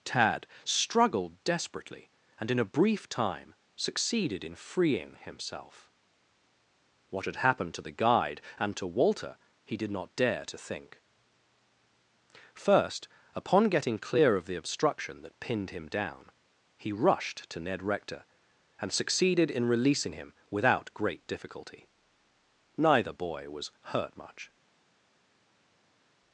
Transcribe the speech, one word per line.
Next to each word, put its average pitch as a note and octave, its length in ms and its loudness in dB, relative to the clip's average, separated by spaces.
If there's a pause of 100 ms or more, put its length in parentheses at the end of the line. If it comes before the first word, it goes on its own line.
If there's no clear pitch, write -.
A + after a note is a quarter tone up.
Tad G#2 440 4 (160)
struggled A2 800 0
desperately - 640 -6 (300)
and A2 120 -4
in B2 80 2
a A#2 60 2
brief F#3+ 420 2
time D#2+ 480 -4 (200)
succeeded D3+ 680 -2
in E2+ 120 -10
freeing G#2 680 0
himself. - 640 -14 (1200)
What F#2+ 160 -6
had F2+ 120 -6
happened A2 380 0
to - 60 -10
the D#2 100 -12
guide F2 500 2 (180)
and G2+ 180 -2
to G2 100 -6
Walter F#2+ 500 -2 (280)
he A2 120 -6
did G#2 140 -4
not F#2 240 -8
dare G2+ 300 0
to - 120 -14
think. D2 420 -12 (1500)
First B2+ 540 2 (280)
upon G#3 320 4
getting C3 300 2
clear B2 380 4
of F2+ 100 -2
the F#2 100 -6
obstruction D#2 680 -4
that - 180 -18
pinned G#2 300 -2
him E2 180 -10
down, E2 420 -6 (480)
he G#2+ 140 -6
rushed - 580 0
to E2+ 100 -10
Ned F2+ 220 -6
Rector G2+ 420 -4 (580)
and G2 100 -4
succeeded E3+ 580 2
in A#2+ 180 0
releasing A#2+ 460 2
him D2 200 -14 (160)
without G#2 440 2
great G2 340 -4
difficulty. - 580 -12 (920)
Neither C3+ 340 4
boy D2+ 380 -6
was D2 220 -10 (100)
hurt - 340 -4
much. - 340 -16 (1800)